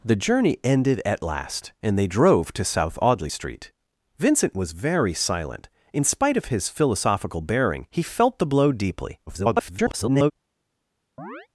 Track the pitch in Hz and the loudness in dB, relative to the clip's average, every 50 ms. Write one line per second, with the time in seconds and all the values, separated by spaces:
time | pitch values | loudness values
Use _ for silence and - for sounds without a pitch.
0 | - 113 113 101 - - 240 262 247 170 - - - 123 135 131 127 135 131 101 | 2 2 0 2 2 2 2 4 4 2 2 2 0 2 2 4 4 2 0 0
1 | - - 104 - - 82 76 69 - - - - - - _ _ - 110 98 98 | 0 -2 -2 -2 -4 -6 -4 -6 -6 -8 -10 -12 -12 -14 _ _ -2 0 2 2
2 | 98 90 85 107 147 190 156 90 80 - - - 92 - - - 78 82 - - | 0 0 2 4 6 6 6 4 2 -2 -6 -6 -4 -2 0 0 -2 -2 -2 0
3 | - 120 127 98 80 71 - - - 67 57 - - - _ _ _ _ _ _ | 2 2 2 2 -2 -8 -8 -8 -10 -10 -12 -12 -18 -20 _ _ _ _ _ _
4 | _ _ _ - 165 269 302 - - 190 - 95 92 82 80 85 107 151 180 175 | _ _ _ 0 2 2 2 2 0 -2 -2 -4 -4 -4 -6 -6 -4 -2 0 2
5 | 127 92 80 - - - 95 87 78 67 55 - - - _ _ _ _ - 147 | 0 0 0 -2 -2 -2 -2 -4 -4 -8 -10 -12 -16 -20 _ _ _ _ -4 0
6 | 143 - - _ 269 285 277 254 - - 127 98 - - - - 151 135 101 - | 0 0 0 _ 0 0 0 -2 -2 -2 -4 -4 -4 -6 -2 0 0 0 2 0
7 | - 113 101 98 - 92 - 82 78 78 107 127 131 101 76 67 69 _ - 170 | 2 0 0 0 -2 -6 -6 -6 -4 -2 0 0 0 0 -2 -4 -8 _ -6 -6
8 | 165 - - - 233 254 - - 175 151 139 139 139 147 135 101 98 92 82 - | -4 -4 0 2 2 2 2 0 -2 2 4 4 4 4 2 0 -2 -2 -2 -4
9 | - - - _ _ - - 80 95 117 107 240 - - 87 92 220 - - - | -10 -10 -12 _ _ -16 -8 -2 0 2 0 0 -2 -4 -4 -2 -2 -2 -2 -4
10 | - 120 135 139 143 151 _ _ _ _ _ _ _ _ _ _ _ _ _ _ | -2 2 2 4 4 2 _ _ _ _ _ _ _ _ _ _ _ _ _ _
11 | _ _ _ - - - 523 622 740 _ | _ _ _ -16 -14 -14 -14 -14 -16 _